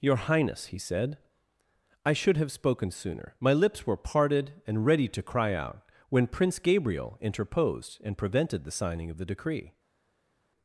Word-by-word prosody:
"Your 140 Hz, -1 st, +5 dB
Highness," 155 Hz, +2 st, +1 dB
he 90 Hz, -, -10 dB
said, 125 Hz, +8 st, -3 dB, 0.8 s
"I 150 Hz, -, +4 dB
should 170 Hz, +7 st, +4 dB
have 155 Hz, -2 st, 0 dB
spoken 130 Hz, -, 0 dB
sooner. -, -, -9 dB
My 135 Hz, +2 st, +5 dB
lips 205 Hz, +9 st, +3 dB
were -, -, -1 dB
parted 145 Hz, -1 st, +2 dB
and 110 Hz, 0 st, -1 dB
ready 150 Hz, -1 st, +5 dB
to 100 Hz, -1 st, -6 dB
cry 110 Hz, 0 st, 0 dB
out 90 Hz, -, -6 dB, 0.3 s
when 125 Hz, -2 st, +5 dB
Prince 180 Hz, +8 st, +1 dB
Gabriel 175 Hz, -, +1 dB
interposed 105 Hz, -3 st, -2 dB
and 105 Hz, -2 st, -6 dB
prevented 100 Hz, -, 0 dB
the 75 Hz, -, -11 dB
signing 85 Hz, 0 st, -4 dB
of 80 Hz, -, -11 dB
the 95 Hz, -, -7 dB
decree. 150 Hz, +9 st, -5 dB
130 Hz, 165 wpm, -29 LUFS, 100-150 Hz, 0.8 s, Your